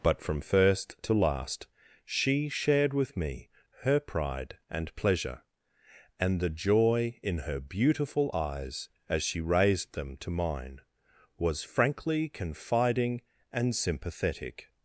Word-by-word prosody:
But - - +3
from 75 -2 -3
first 95 +4 +4
to 110 - +2
last 70 -10 +1 0.4
she 140 +2 +2
shared 145 -1 +3
with 135 -7 0
me 75 -7 -5 0.3
her 140 +3 +4
pride 70 - -5
and 80 0 -5
pleasure; - - 0 0.8
and 90 0 +2
the 90 0 +1
joy 115 +7 +3
in 90 -5 -2
her 70 -1 -4
beautiful 140 - +1
eyes, 70 -5 -4 0.2
as - - 0
she 85 - 0
raised 90 +3 +3
them 70 -1 -7
to - - -8
mine, 70 -6 -4 0.6
was 85 -2 0
frankly 155 +2 +1
confiding 120 - 0 0.3
and 120 0 +1
sympathetic. 85 -8 -3
95 Hz, 125 wpm, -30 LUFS, 75-125 Hz, 0.8 s, first